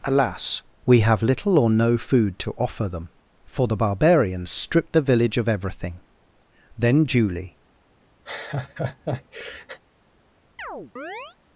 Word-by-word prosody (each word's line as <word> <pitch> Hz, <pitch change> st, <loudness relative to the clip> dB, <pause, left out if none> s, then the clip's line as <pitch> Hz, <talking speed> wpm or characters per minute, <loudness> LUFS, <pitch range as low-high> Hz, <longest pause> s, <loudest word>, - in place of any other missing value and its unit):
Alas! 135 Hz, -2 st, 0 dB, 0.2 s
we 125 Hz, -2 st, +6 dB
have 110 Hz, 0 st, +2 dB
little 150 Hz, -, +2 dB
or 115 Hz, -, +2 dB
no 115 Hz, +2 st, +2 dB
food 110 Hz, -6 st, -1 dB
to -, -, -3 dB
offer 115 Hz, -3 st, -4 dB
them, 85 Hz, -1 st, -11 dB, 0.3 s
for 125 Hz, -, -3 dB
the 110 Hz, -, -2 dB
barbarians 100 Hz, -, +1 dB
stripped 110 Hz, -, +2 dB
the 160 Hz, -4 st, +3 dB
village 120 Hz, -3 st, +2 dB
of 120 Hz, -1 st, -1 dB
everything." 95 Hz, -4 st, -5 dB, 0.8 s
Then 125 Hz, +7 st, +3 dB
Julie 95 Hz, -, 0 dB
115 Hz, 105 wpm, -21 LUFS, 100-130 Hz, 0.8 s, we